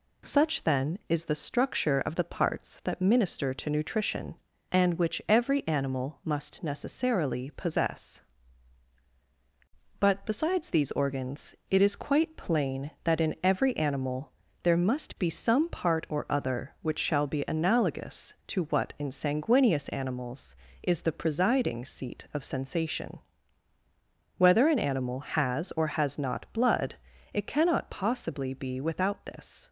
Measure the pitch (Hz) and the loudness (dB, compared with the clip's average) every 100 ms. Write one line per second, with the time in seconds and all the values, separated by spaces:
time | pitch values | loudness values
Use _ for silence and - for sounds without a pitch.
0 | _ _ - 277 311 - - 135 139 175 | _ _ 0 2 2 0 0 2 0 -4
1 | _ 165 - 151 - - 262 - 156 139 | _ -2 0 -2 0 0 0 0 0 2
2 | - 165 - - - - - - - 175 | 0 -2 -4 0 0 0 -10 -8 -6 0
3 | 185 247 196 - 135 135 - 151 151 - | 2 4 2 0 -4 -2 -2 -2 0 -2
4 | - - 73 - _ _ _ 185 180 170 | -2 -6 -8 -12 _ _ _ 2 2 2
5 | 170 - - 220 240 277 226 151 135 131 | -2 -2 2 2 4 -2 0 0 0 -2
6 | 135 - - 147 - - 160 147 131 - | -4 -6 -2 -2 -4 -6 -6 -4 -6 -4
7 | 254 220 143 127 131 - 170 165 127 - | 0 2 0 -2 -6 -4 -2 0 -2 -4
8 | - - _ _ - - _ _ _ _ | -14 -16 _ _ -20 -20 _ _ _ _
9 | _ _ _ _ _ _ _ - _ - | _ _ _ _ _ _ _ -20 _ 2
10 | 202 196 - 214 311 370 - 160 139 - | 2 2 -2 -2 0 0 0 0 2 0
11 | 139 135 127 143 - - _ 190 202 - | 0 -2 -6 -6 -10 -14 _ 4 4 2
12 | - 294 320 - - 160 139 135 143 _ | 0 0 0 -4 0 0 0 -2 -6 _
13 | - 160 160 - 185 190 269 - 151 139 | 0 2 0 2 0 2 0 2 0 0
14 | 131 127 151 _ _ _ 175 170 180 294 | -2 -4 -8 _ _ _ 2 4 4 0
15 | - - 170 - - 247 339 - 175 160 | -4 -2 -2 0 2 2 0 0 0 0
16 | - 147 - 143 131 127 - _ 156 151 | 0 -4 -2 -2 0 -4 -6 _ -4 -2
17 | - 147 147 151 - 156 170 240 190 - | 0 0 0 -2 -2 0 2 2 2 -2
18 | - - - - - - 151 139 113 - | -10 -10 -12 -16 -6 -4 0 0 -2 -4
19 | 143 - 147 151 180 254 254 147 - 131 | -6 -2 -2 -2 4 4 6 2 -2 -4
20 | 135 123 123 127 - - - - - 175 | -4 -6 -8 -10 -12 -16 -20 -8 -2 0
21 | - - 165 147 190 269 165 117 123 - | 0 0 -2 2 2 2 0 -4 -8 -8
22 | 127 - - 147 - 131 139 170 160 - | -8 -8 -6 -6 -2 -4 -2 -2 -2 -6
23 | - - _ _ _ _ _ _ _ _ | -8 -12 _ _ _ _ _ _ _ _
24 | _ _ _ _ 180 180 302 277 143 135 | _ _ _ _ 6 8 4 4 2 0
25 | 127 127 - - 131 127 180 - 156 - | -2 -4 -4 0 0 0 -2 0 0 2
26 | 147 - 135 123 - 220 247 - 127 - | 0 0 -2 -4 -4 0 2 2 -2 -8
27 | - - - - - 285 339 254 - - | -20 -20 -6 -6 -2 2 2 2 -2 -4
28 | 202 247 - 143 131 131 131 127 151 160 | -2 0 -4 -4 -6 -4 -4 -2 -2 0
29 | 190 202 - - - - - | -2 -2 -10 -10 -10 -10 -10